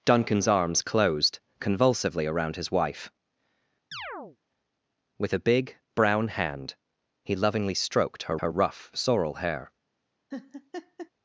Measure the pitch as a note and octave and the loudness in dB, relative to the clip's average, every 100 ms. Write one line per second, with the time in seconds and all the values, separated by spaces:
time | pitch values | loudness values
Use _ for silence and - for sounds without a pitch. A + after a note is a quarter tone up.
0 | - A#2+ A2+ G#2 G#2 G2+ E2+ E2 - A2 | 6 4 4 2 4 2 2 -2 0 2
1 | G2 D2+ - - _ _ A2 G2 B2+ A#2+ | 2 2 -2 -2 _ _ -2 2 2 2
2 | F#2 D#2+ D#2 E2 D#2+ D#2 E2 F#2 D#2 - | -2 -2 -2 0 -2 -4 -2 0 0 -4
3 | - _ _ _ _ _ _ _ _ C6+ | -16 _ _ _ _ _ _ _ _ -14
4 | F5 G4 G#3+ C3 _ _ _ _ _ _ | -12 -12 -14 _ _ _ _ _ _ _
5 | _ _ G#2 F#2+ A#2 B2 C3 - _ - | _ _ -2 0 2 2 0 -14 _ 2
6 | G#2+ G#2 A2+ G#2 E2 C#2+ C2 - _ _ | 4 4 0 -2 -4 -4 -12 -16 _ _
7 | _ _ - F#2+ G#2+ G#2+ G2 F#2+ - B2 | _ _ -6 0 0 0 -2 -2 -2 0
8 | D#2+ - - D#2+ E2+ E2 F2+ - - - | -2 -4 -6 -2 -2 0 0 -2 -14 -4
9 | - A2+ D#2 C#2+ F2 D2 - _ _ _ | 0 2 0 -2 -4 -4 -10 _ _ _
10 | _ _ _ C#4 - C#4 _ F4+ - - | _ _ _ -16 -14 -20 _ -16 -16 -18
11 | E4 _ | -18 _